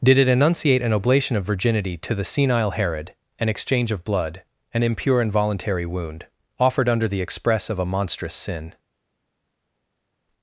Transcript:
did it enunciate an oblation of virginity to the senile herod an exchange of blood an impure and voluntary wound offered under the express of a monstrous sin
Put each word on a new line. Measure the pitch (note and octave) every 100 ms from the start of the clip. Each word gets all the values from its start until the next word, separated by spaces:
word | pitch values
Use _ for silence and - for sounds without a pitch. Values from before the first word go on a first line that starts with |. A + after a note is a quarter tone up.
did | C3 C3
it | B2+
enunciate | B2+ D3 F3 D3 C3
an | A#2
oblation | G#2+ A2 C#3 - A2
of |
virginity | F#2 G2 A#2 A2 F#2+ E2+
to | -
the | G2+
senile | F#2+ - C3+ A#2+ G#2+
herod | G2+ F#2 D#2 D#2+ _ _ _
an | A2
exchange | G#2+ - B2+ A#2
of | G2+
blood | - G2 D#2+ E2+ _ _ _
an | A#2+
impure | A#2 A2+ C3 B2
and | A2+
voluntary | G#2 G#2 G2+ - F#2
wound | E2+ F2+ E2 D#2+ - _ _ _
offered | B2+ - A#2+
under | A#2 A2
the | F#2+
express | F2+ - - A2 -
of | F#2+
a |
monstrous | F2+ F#2+ G2 - E2+
sin | - - E2 E2 _ _ _ _ _ _ _ _ _ _ _ _ _ _ _ _ _